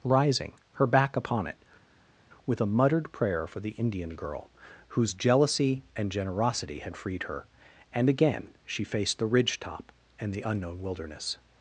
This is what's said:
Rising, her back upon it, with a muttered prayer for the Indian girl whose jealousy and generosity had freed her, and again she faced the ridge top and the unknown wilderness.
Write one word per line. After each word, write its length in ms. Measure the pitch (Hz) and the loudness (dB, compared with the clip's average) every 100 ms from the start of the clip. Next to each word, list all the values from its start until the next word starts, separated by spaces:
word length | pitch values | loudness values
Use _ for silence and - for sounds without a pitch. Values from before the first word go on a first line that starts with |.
Rising, 500 | 127 131 143 127 - - _ | 4 4 4 0 -4 -14 _
her 140 | - 131 | 0 4
back 280 | 131 135 | 6 4
upon 300 | 131 - 117 | -2 -2 -2
it, 180 | 78 - _ - _ _ _ _ _ - - | -2 -8 _ -20 _ _ _ _ _ -10 -4
with 140 | 117 | 0
a 60 | 107 | 2
muttered 460 | 110 139 160 151 | 4 4 4 -2
prayer 360 | - 110 85 | -2 0 0
for 160 | 82 92 | -4 -6
the 100 | 107 | -8
Indian 460 | 107 113 95 82 80 | -2 -2 -2 -6 -8
girl 320 | 78 71 - _ - - _ | -8 -8 -12 _ -20 -20 _
whose 240 | - 113 | 0 0
jealousy 720 | 95 123 131 147 - 135 131 - | 2 4 6 4 2 0 0 -6
and 160 | - 101 | -4 -2
generosity 680 | 98 95 92 120 107 - 73 | -2 -2 0 0 -2 -8 -10
had 180 | 92 | -10
freed 300 | 85 98 92 | -8 -8 -6
her, 220 | - 71 - _ - - _ | -6 -8 -12 _ -20 -20 _
and 160 | 120 127 | 0 2
again 480 | 135 156 - - _ | 4 2 2 -10 _
she 200 | - - | -10 -6
faced 340 | 104 110 98 - | -4 -2 -2 -2
the 80 | 113 | 2
ridge 320 | 123 120 - | 4 2 -2
top 320 | 82 82 - _ _ - | -10 -12 -16 _ _ -8
and 120 | 107 | -6
the 100 | 98 | -4
unknown 380 | 110 107 90 90 | -4 -4 -4 -6
wilderness. 580 | 95 87 80 76 - - _ _ | -6 -6 -8 -10 -10 -10 _ _